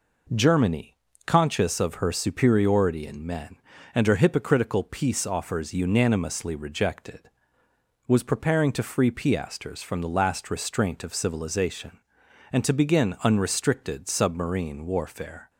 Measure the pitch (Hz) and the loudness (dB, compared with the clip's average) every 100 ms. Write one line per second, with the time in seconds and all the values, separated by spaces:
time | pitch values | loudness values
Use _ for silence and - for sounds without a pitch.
0 | _ _ - 113 135 165 107 78 - _ | _ _ -6 2 4 6 4 0 -8 _
1 | _ _ - 170 156 - 90 - 90 - | _ _ 0 2 2 0 0 0 -2 0
2 | 90 - 101 - 127 107 101 101 95 80 | -2 -2 -4 2 4 4 4 4 2 -2
3 | 73 73 80 85 - - _ - - 120 | -10 -10 -8 -8 -10 -18 _ -20 -4 0
4 | 110 98 131 139 - 135 113 101 - - | 4 6 4 2 2 2 2 -2 -2 -4
5 | 143 101 104 90 - 87 78 90 90 107 | -2 -2 -2 -4 -4 -6 -4 -2 2 4
6 | 120 104 82 - 85 76 73 73 95 - | 4 2 -2 -6 -6 -8 -8 -2 -2 -2
7 | - - _ _ _ _ _ _ _ _ | -16 -18 _ _ _ _ _ _ _ _
8 | - 123 - 110 160 160 147 123 - - | 2 2 2 -2 0 2 2 0 -4 2
9 | 123 - 151 90 69 - - - - 90 | 2 2 0 0 -4 -12 -12 -14 -6 -6
10 | 85 87 95 85 - 85 - - 98 76 | -2 0 0 -2 -8 -8 -4 -2 -2 -2
11 | 85 - 95 80 80 101 90 - - - | -10 -4 -4 -4 -6 -2 -2 -4 -16 -20
12 | _ _ _ _ - 131 - 135 147 165 | _ _ _ _ -4 -2 0 0 2 2
13 | 104 90 113 107 95 - - 123 - 71 | 2 0 2 4 2 0 0 0 -4 -8
14 | - - 95 85 85 92 82 71 82 92 | -8 0 0 0 -2 -2 -4 -8 -4 -4
15 | 76 - 78 80 - | -4 -10 -14 -14 -20